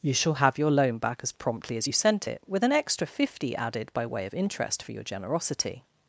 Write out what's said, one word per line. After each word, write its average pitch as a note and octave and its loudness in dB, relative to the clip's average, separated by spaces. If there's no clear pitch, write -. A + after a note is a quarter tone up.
You C#3 2
shall D#3+ 2
have C3+ 4
your D3+ 4
loan C3+ 4
back A#2 -2
as A#2+ -4
promptly A#2 -4
as A2+ -2
you C#3 -2
sent - 2
it, - -6
with F#3+ 0
an B3+ 4
extra G3 0
fifty - -2
added A#2 -4
by A#2+ 0
way A2+ -4
of G2+ -8
interest - -2
for - -10
your G#2+ -8
generosity. G#2 -4